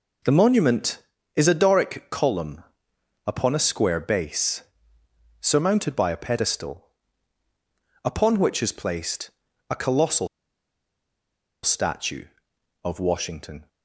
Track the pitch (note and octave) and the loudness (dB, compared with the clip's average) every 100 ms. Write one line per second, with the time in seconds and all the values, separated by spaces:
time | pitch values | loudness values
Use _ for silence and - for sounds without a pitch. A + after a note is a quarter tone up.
0 | _ _ - D3 A3+ B3 D3 A#2 - - | _ _ 2 6 6 6 4 2 -4 -8
1 | _ _ _ - D3+ E3 G3 F#3+ - - | _ _ _ 2 2 4 4 4 2 -8
2 | _ - C#3+ F#2 D#2 D2 - _ _ _ | _ -2 0 0 -6 -10 -20 _ _ _
3 | _ _ - - B2 D3+ - - G#2 E2+ | _ _ -8 -2 0 0 -2 0 0 0
4 | D#2+ G2+ D#2 - - - _ _ _ _ | 0 -2 -2 -4 -4 -6 _ _ _ _
5 | _ _ _ _ - D3 F3 G#3 - C3 | _ _ _ _ 0 0 2 0 -2 0
6 | F2+ E2+ - A#2+ A2 - D2 C#2 _ _ | -2 -2 -4 -2 -2 -4 -8 -12 _ _
7 | _ _ _ _ _ _ _ _ _ _ | _ _ _ _ _ _ _ _ _ _
8 | C3 - A3 A3 F#3+ - A2 - G2 F2 | -6 2 2 4 2 0 -4 -4 -6 -6
9 | E2+ - - _ _ _ _ - - C3 | -6 -10 -12 _ _ _ _ -4 0 0
10 | D#3+ - F2+ _ _ _ _ _ _ _ | 0 0 -4 _ _ _ _ _ _ _
11 | _ _ _ _ _ _ - - F#2 - | _ _ _ _ _ _ -6 -2 -2 -4
12 | - C#2 - _ _ _ _ _ F2 F2 | -8 -10 -14 _ _ _ _ _ -6 -2
13 | F2+ E2+ - D#2+ - D2 - _ | 0 0 -4 -10 -12 -16 -18 _